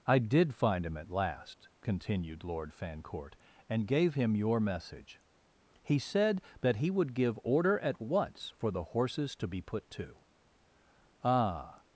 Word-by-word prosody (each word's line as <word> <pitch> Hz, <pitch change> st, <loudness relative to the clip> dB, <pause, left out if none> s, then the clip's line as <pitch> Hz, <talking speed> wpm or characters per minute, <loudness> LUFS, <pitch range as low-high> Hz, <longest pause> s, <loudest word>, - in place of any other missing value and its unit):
"I 130 Hz, +1 st, +7 dB
did 140 Hz, +6 st, +4 dB
find 105 Hz, -6 st, +1 dB
him 80 Hz, -2 st, -5 dB
at 75 Hz, +2 st, -12 dB
last," 95 Hz, -1 st, -4 dB
continued 90 Hz, -4 st, -3 dB
Lord 80 Hz, -3 st, -6 dB
Fancourt, 80 Hz, -5 st, -10 dB, 0.3 s
"and 110 Hz, -2 st, 0 dB
gave 155 Hz, +4 st, +4 dB
him 120 Hz, -5 st, +3 dB
your 110 Hz, +2 st, +2 dB
message. 95 Hz, -6 st, -4 dB, 0.6 s
He 145 Hz, -1 st, +2 dB
said 200 Hz, -, +2 dB, 0.2 s
that 125 Hz, -4 st, +3 dB
he 155 Hz, +8 st, +1 dB
would 185 Hz, -9 st, +1 dB
give 120 Hz, -4 st, +1 dB
order 170 Hz, -, +4 dB
at 140 Hz, -7 st, -2 dB
once 110 Hz, -, -1 dB
for 110 Hz, -, -1 dB
the 90 Hz, -2 st, -4 dB
horses 130 Hz, -, -1 dB
to -, -, -4 dB
be 90 Hz, +1 st, -6 dB
put -, -, -8 dB
to." -, -, -11 dB, 1.0 s
"Ah!" 120 Hz, -, +1 dB
115 Hz, 155 wpm, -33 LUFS, 90-135 Hz, 1.0 s, I